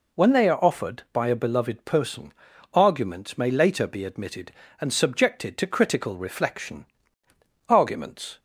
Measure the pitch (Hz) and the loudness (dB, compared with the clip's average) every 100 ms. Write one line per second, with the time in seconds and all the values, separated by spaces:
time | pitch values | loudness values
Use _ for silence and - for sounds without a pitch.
0 | _ - 202 269 202 151 180 - - 120 | _ 2 4 6 4 4 2 2 -8 -8
1 | _ 120 120 120 120 123 120 107 - 160 | _ -2 0 0 0 0 -2 -6 -2 0
2 | 127 - - _ _ - _ 175 196 143 | 0 -10 -16 _ _ -20 _ 4 4 4
3 | 101 87 98 - 123 131 180 - 101 101 | -6 -6 -12 -4 -2 2 2 2 -4 -4
4 | 95 - 95 - - _ - _ 143 - | -8 -8 -10 -12 -16 _ -20 _ -4 0
5 | 151 123 254 - 104 - 185 - 226 131 | 0 2 0 0 -12 -6 -6 0 0 0
6 | 117 92 92 - 156 - - 76 - _ | -4 -8 -10 -4 -6 -6 -14 -16 -18 _
7 | _ _ _ _ _ _ - 226 135 - | _ _ _ _ _ _ 2 4 4 -2
8 | 71 - - - | -10 -12 -16 -14